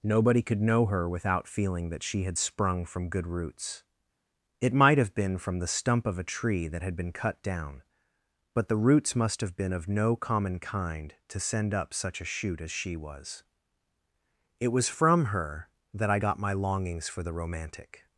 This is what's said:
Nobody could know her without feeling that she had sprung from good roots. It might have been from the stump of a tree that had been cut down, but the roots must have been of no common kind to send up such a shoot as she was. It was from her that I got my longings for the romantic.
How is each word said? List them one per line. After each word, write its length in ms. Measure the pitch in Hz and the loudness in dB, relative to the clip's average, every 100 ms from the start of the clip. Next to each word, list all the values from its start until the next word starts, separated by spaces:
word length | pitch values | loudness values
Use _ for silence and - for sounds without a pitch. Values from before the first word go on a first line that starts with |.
Nobody 380 | 104 110 113 120 | 4 4 6 4
could 200 | - 104 | 2 2
know 260 | 110 113 113 | 4 4 4
her 200 | 98 87 | 2 0
without 400 | 87 101 92 - | -2 0 0 -2
feeling 420 | - 98 87 85 | -2 -2 -2 -4
that 120 | 82 | -6
she 220 | - 101 | -4 -2
had 160 | 92 85 | -2 -2
sprung 480 | - - 98 90 85 | -4 0 0 0 -4
from 240 | 90 90 | -6 -4
good 180 | 95 85 | -4 -4
roots. 560 | 87 82 - - - _ _ _ _ _ _ _ _ | -4 -6 -8 -14 -14 _ _ _ _ _ _ _ _
It 140 | 127 | 2
might 240 | 131 139 143 | 6 8 8
have 160 | 107 | 4
been 240 | - 98 92 | 0 0 -2
from 220 | - 90 | -2 -4
the 80 | 87 | -2
stump 380 | - - 120 110 | -2 0 0 0
of 120 | 90 | -4
a 60 | |
tree 440 | 87 - 117 95 80 | -6 -4 0 0 -2
that 140 | 80 | -4
had 120 | 92 | -6
been 200 | 85 87 | -4 -6
cut 280 | - 113 - | -4 -4 -4
down, 400 | 98 87 73 67 _ _ _ _ _ _ _ | -6 -4 -6 -12 _ _ _ _ _ _ _
but 140 | 120 107 | -2 0
the 80 | 107 | 4
roots 400 | 113 147 - 123 | 6 6 4 0
must 240 | 113 - | 0 0
have 160 | 101 87 | -6 -2
been 160 | 95 | -2
of 160 | 90 82 | -2 -2
no 280 | 104 113 117 | 0 2 0
common 440 | - 110 98 90 | 0 0 0 -4
kind 540 | - 101 87 80 76 - _ | -4 -4 -4 -6 -10 -16 _
to 120 | 98 | -8
send 320 | - 113 107 | -4 -2 0
up 220 | 101 82 | -2 -4
such 260 | - 95 - | -6 -6 -6
a 60 | 90 | -8
shoot 340 | - 104 80 | -4 -4 -4
as 100 | 80 | -6
she 280 | - 95 82 | -6 -6 -6
was. 460 | 76 71 - - _ _ _ _ _ _ _ _ _ _ _ _ | -10 -14 -14 -16 _ _ _ _ _ _ _ _ _ _ _ _
It 80 | 123 | 0
was 220 | 127 120 | 2 0
from 360 | - 160 175 127 | 2 4 6 4
her 440 | 98 76 76 - _ _ | 0 -4 -8 -14 _ _
that 160 | 101 107 | -2 2
I 100 | 101 | 2
got 220 | 104 95 | 2 0
my 120 | 101 | -2
longings 560 | 98 98 95 92 85 - | 0 0 0 -2 -4 -6
for 140 | - | -6
the 100 | 85 | -6
romantic. 720 | 82 85 85 80 - - - _ | -4 -4 -6 -8 -12 -18 -20 _